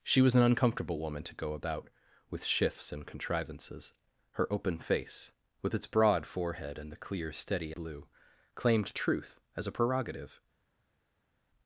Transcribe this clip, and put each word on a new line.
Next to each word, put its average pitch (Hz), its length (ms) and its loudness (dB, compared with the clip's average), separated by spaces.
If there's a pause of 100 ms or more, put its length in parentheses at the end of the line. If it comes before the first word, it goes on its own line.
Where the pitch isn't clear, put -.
She - 180 4
was 127 140 8
an 123 60 10
uncomfortable 117 580 4
woman 76 240 -4
to - 120 -10
go 76 180 -4
about 76 360 -4 (400)
with 85 160 -6
shifts - 480 0
and 76 120 -8
contrivances. 78 880 -6 (380)
Her - 200 0
open 95 280 0
face, - 520 -2 (300)
with 98 120 0
its 107 140 -2
broad 101 380 4
forehead 80 540 -4
and 76 120 -10
the 76 100 -14
clear, 82 320 -4
steady 82 420 -2
blue, 78 340 -8 (480)
claimed 113 380 2
truth - 460 -2 (160)
as 98 120 -4
a 95 40 -4
prerogative. 110 680 -2 (1200)